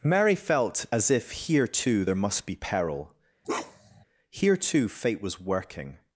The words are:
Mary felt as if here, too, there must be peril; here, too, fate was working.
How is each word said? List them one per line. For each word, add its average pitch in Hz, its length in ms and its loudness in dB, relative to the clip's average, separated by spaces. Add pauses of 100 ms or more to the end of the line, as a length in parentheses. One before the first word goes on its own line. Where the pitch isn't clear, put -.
Mary 196 300 4
felt 139 600 0
as 117 180 2
if 123 200 0
here, 143 360 2
too, 107 380 0
there 92 120 2
must 98 300 -2
be 95 120 -8
peril; 78 600 -4 (1160)
here, 196 260 2
too, 147 320 0
fate - 320 -4
was 98 180 -6
working. 90 600 -6 (180)